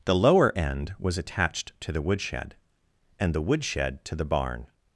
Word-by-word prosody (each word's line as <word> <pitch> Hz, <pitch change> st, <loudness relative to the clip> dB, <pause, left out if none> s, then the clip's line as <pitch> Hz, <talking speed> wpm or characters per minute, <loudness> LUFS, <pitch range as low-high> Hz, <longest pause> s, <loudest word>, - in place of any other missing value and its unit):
The 95 Hz, -, +4 dB
lower 180 Hz, -, +7 dB
end 75 Hz, +1 st, -3 dB
was 90 Hz, -3 st, -1 dB
attached -, -, -2 dB
to -, -, -6 dB
the 80 Hz, -, -2 dB
woodshed, 100 Hz, +5 st, -3 dB, 0.6 s
and 85 Hz, -3 st, 0 dB
the 80 Hz, -, 0 dB
woodshed 70 Hz, -, -1 dB
to -, -, -7 dB
the 80 Hz, 0 st, -3 dB
barn. 65 Hz, -3 st, -2 dB
80 Hz, 170 wpm, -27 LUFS, 70-95 Hz, 0.6 s, lower